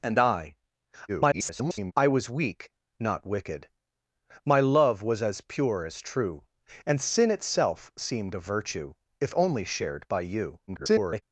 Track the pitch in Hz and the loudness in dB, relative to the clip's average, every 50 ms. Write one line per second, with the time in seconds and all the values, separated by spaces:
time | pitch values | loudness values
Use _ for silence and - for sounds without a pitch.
0 | - 117 110 120 123 123 107 87 80 78 - _ _ _ _ _ _ _ _ - | -4 2 4 4 6 4 4 0 -4 -10 -16 _ _ _ _ _ _ _ _ -18
1 | - - 98 - - 147 - - - - - - 127 160 - - 101 92 - 139 | -6 -6 0 2 4 2 2 2 -4 -6 -4 -4 -4 -4 -2 -4 -6 -2 2 4
2 | 139 143 135 131 110 113 120 151 165 110 - _ - - _ _ _ _ _ _ | 4 4 4 2 0 -2 -4 -4 -4 -4 -4 _ -18 -20 _ _ _ _ _ _
3 | 113 110 98 - _ 92 104 101 - - 80 71 - _ _ _ _ _ _ _ | -2 -2 -2 -2 _ -4 -4 -4 -4 -6 -8 -8 -10 _ _ _ _ _ _ _
4 | _ _ _ _ _ _ - - _ 147 143 139 139 135 139 151 151 127 110 92 | _ _ _ _ _ _ -20 -8 _ 4 4 6 6 6 6 6 6 6 4 0
5 | 104 113 117 101 113 107 98 - _ _ - - 139 123 107 92 82 82 - - | 0 -2 0 0 0 -2 -2 -4 _ _ -2 0 0 0 0 -2 -4 -6 -10 -12
6 | - - - 135 113 92 80 73 _ _ _ _ _ _ - - - - 147 139 | -14 -6 -2 -2 -2 -2 -4 -8 _ _ _ _ _ _ -20 -8 -2 -2 0 0
7 | - - - 226 233 226 208 - - - - 180 147 95 82 - - - _ - | 0 0 2 4 4 4 2 -2 -4 -2 2 2 2 2 0 -4 -12 -20 _ -12
8 | - - 123 113 101 92 95 92 85 92 101 110 110 - - 92 73 69 - _ | -8 -6 -4 -4 -4 -4 -6 -8 -6 -4 -4 -4 -4 -4 -8 -8 -8 -10 -12 _
9 | _ _ _ _ 139 131 - 165 175 185 151 113 92 - - - 104 80 71 73 | _ _ _ _ -4 -2 2 2 2 2 0 -2 -4 -4 -4 -4 -4 -4 -4 -8
10 | - _ 104 92 90 90 95 110 101 - - - _ - 95 - - - 214 220 | -6 _ -4 -4 -2 -4 -4 -4 -4 -4 -8 -12 _ -12 -10 -6 0 2 2 2
11 | 202 175 156 101 _ _ | 2 -2 -4 -6 _ _